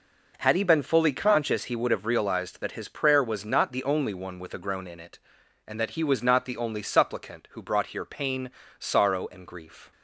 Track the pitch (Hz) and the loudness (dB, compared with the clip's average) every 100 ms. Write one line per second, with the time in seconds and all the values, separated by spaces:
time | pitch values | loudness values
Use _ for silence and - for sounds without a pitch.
0 | _ _ _ - 131 160 185 156 131 165 | _ _ _ 0 2 2 4 4 6 4
1 | 160 131 - 151 143 113 - 117 120 107 | 4 2 2 2 2 -2 -2 -2 0 0
2 | 107 120 101 92 92 - 104 - 104 - | 2 0 2 -2 -4 -8 -8 -8 -10 0
3 | 151 147 117 107 107 135 - 123 135 151 | 4 4 2 -2 0 0 0 -2 0 0
4 | 131 92 95 90 90 95 98 95 92 85 | 0 -4 -6 -8 -8 -6 -4 -4 -6 -12
5 | 85 - _ _ _ _ - 110 113 160 | -14 -18 _ _ _ _ -12 -4 -4 -2
6 | 156 127 123 127 - 110 117 107 - 160 | 0 2 4 2 0 -6 -4 -4 2 2
7 | 143 104 - 85 - - 98 104 101 101 | 2 -2 -10 -16 -14 -16 -2 -2 0 -6
8 | 87 - 139 131 127 - - _ - 120 | -8 -6 -6 -4 -8 -12 -20 _ 0 4
9 | 101 92 98 92 90 90 80 - - _ | 4 2 -4 -10 -14 -14 -14 -20 -20 _